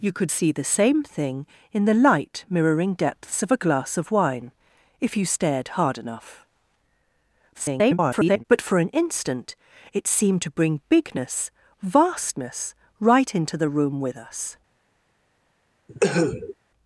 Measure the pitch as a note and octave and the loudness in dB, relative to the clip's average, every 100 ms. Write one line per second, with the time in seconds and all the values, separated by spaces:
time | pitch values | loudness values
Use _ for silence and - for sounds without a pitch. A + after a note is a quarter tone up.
0 | G3+ F3+ E3+ - E3 D3+ C#3 - A3 D4+ | -4 -2 -4 0 0 0 -2 2 4 2
1 | C#4+ - C#3+ C3 C#3+ _ _ G#3+ G#3 A3 | -2 -6 -4 -6 -12 _ _ 0 2 6
2 | C#4 E3 - - - F3 D#3+ D#3 F#3+ F3+ | 6 4 0 -14 -2 2 4 2 0 0
3 | D3 - - - G3 C4 E3+ C3+ B2 - | -2 -2 -10 -6 -2 0 2 0 -2 -6
4 | - G#3+ D#3+ B2+ A#2+ _ _ _ _ _ | -2 0 0 -2 -10 _ _ _ _ _
5 | A3+ G#3 F#3 - E3 C#3 B2+ - D#3 A#2+ | -4 -2 -2 0 0 -2 -4 -2 -2 -2
6 | A2+ A2+ - - _ _ _ _ _ _ | -10 -12 -16 -20 _ _ _ _ _ _
7 | _ _ _ _ _ - - C3+ A3 E3+ | _ _ _ _ _ -8 -6 2 2 4
8 | D3+ A#2+ E3 G3+ A3 - - F#3 E3+ D4 | 0 2 2 2 2 -2 2 0 2 0
9 | E4+ - - B2+ - - _ - - G3+ | -2 -4 -4 -6 -8 -20 _ -20 -8 -6
10 | - - G3+ F#3 E3 - D#3+ D3+ _ E4 | -2 0 2 2 -2 -2 0 0 _ 2
11 | - C#3 B2 - - _ _ _ F#3+ C#4 | 2 -8 -6 -8 -10 _ _ _ 0 2
12 | F4 - - - B2 - - - _ _ | 2 -2 -8 -8 -10 -10 -12 -14 _ _
13 | G#3+ B3+ C4 F#3 D#3 D#3 D#3 D3 C#3+ C#3 | 4 4 2 -2 -2 -2 -2 0 -2 -2
14 | C3 B2 A2+ - - - _ _ _ _ | -6 -8 -14 -12 -12 -14 _ _ _ _
15 | _ _ _ _ _ _ _ _ _ - | _ _ _ _ _ _ _ _ _ 0
16 | - D3+ D#3+ - - - _ _ | 2 2 0 -2 -12 -16 _ _